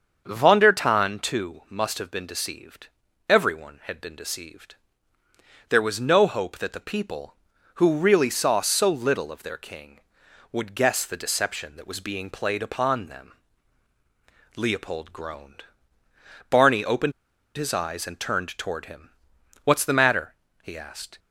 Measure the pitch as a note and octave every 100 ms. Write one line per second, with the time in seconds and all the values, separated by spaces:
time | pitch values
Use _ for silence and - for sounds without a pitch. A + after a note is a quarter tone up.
0 | _ _ - A2+ D3+ G#3 G#3+ F#3+ C#3 G#2+
1 | G2 G2+ - B2 F2 D#2+ _ G2 A2 -
2 | F#2+ G2 F2+ - - D#2 - - - _
3 | _ _ - G#3 B2+ D#2+ D2 C#2+ - E2+
4 | F2 D#2+ - - E2 - - - _ _
5 | _ _ _ _ _ - _ A#2 G#2+ G#2
6 | B2+ F3+ G3+ A2+ F#2 - G2 - - G#3
7 | - D2+ C#2+ _ _ _ _ - E3+ D3+
8 | F#3+ F#3 B2+ - C#3+ G#2+ - - G3+ D3
9 | B2 B2 D2+ E2 - D#2 - E2 D2 C#2+
10 | _ _ _ - _ A#2 G#2+ G2+ B2+ -
11 | - F2 - - G2+ - D#2 D2 - F#2+
12 | G2 G2 F#2+ - G#2 G#2 G#2+ - C3 B2+
13 | E2 C2 C2 _ _ _ _ _ _ _
14 | _ _ _ _ _ - A2+ G2 - E2
15 | D#2+ - D#2+ D2 C#2 C#2 - _ _ _
16 | _ _ - - _ B2+ C3+ A2+ - B2
17 | D3 - _ _ _ - C#3+ F#2 E2 F2
18 | - F2 - G2+ F2 - - D#2+ - D2+
19 | D#2 _ _ _ _ _ - C#3+ - C3+
20 | C3 G#2 D#2 _ _ _ - E2 D2 -
21 | - - _